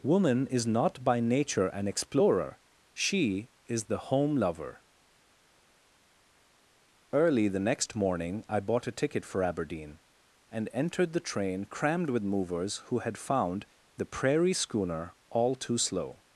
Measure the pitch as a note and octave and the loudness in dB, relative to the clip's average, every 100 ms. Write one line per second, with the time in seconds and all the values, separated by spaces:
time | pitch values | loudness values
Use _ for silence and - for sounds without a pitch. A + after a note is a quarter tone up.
0 | A#2 F#3 F3 B2 C3+ B2 A2+ A2+ E3 - | 4 4 6 4 2 0 2 2 2 0
1 | B2+ A#2+ A#2 B2+ C#3+ - F#2 G2 G2+ - | 0 2 2 2 2 0 0 0 -4 -4
2 | - C#3 G3+ G2+ C#2 - _ _ _ - | 0 4 4 4 0 -10 _ _ _ -4
3 | - G3 B2+ F#2+ A#2 _ - A#2 G#2+ G2+ | 0 2 2 0 -6 _ -6 -6 -2 -4
4 | - C3+ D3 D3 F#2 E2 C#2 - _ _ | 0 0 2 2 0 -2 -12 -14 _ _
5 | _ _ _ _ _ _ _ _ _ _ | _ _ _ _ _ _ _ _ _ _
6 | _ _ _ _ _ _ _ _ _ _ | _ _ _ _ _ _ _ _ _ _
7 | _ C#3 E3+ B2 G#2 F#2+ G2+ C#3+ - G#2+ | _ 2 4 4 2 2 0 0 -2 0
8 | G2 F2 E2+ G2+ - G#2+ G2 A#2+ B2 - | 0 0 -2 -6 -4 -4 0 -2 -2 -4
9 | D3 G#2+ - G2+ F#2 E2+ D#2 E2 D2+ D2+ | -4 -4 -4 -2 0 -2 -6 -8 -10 -16
10 | _ _ _ _ _ A2+ G#2+ A#2+ E3 - | _ _ _ _ _ -6 -4 -2 -2 0
11 | F3 E3+ - A2 G2 F#2 G2+ - D3 F3 | -2 -2 -4 -2 -2 -2 -6 -2 0 0
12 | E3 A#2+ G2+ G2 F2+ F2 F#2+ - - A#2+ | 0 0 0 0 0 -2 -2 -6 -4 -2
13 | A#2 G#2+ - C3+ F2+ F#2+ - _ _ - | -2 -8 0 0 2 -2 -8 _ _ -8
14 | G2 - C3 D3+ F3+ F#3 - A2 F#2 D#2+ | -8 0 2 4 2 0 -2 0 0 -2
15 | E2+ - _ A#2 A#2+ B2+ - A#2+ - F#2 | -6 -14 _ 0 0 0 -2 0 0 -2
16 | C2+ B1 _ | -4 -10 _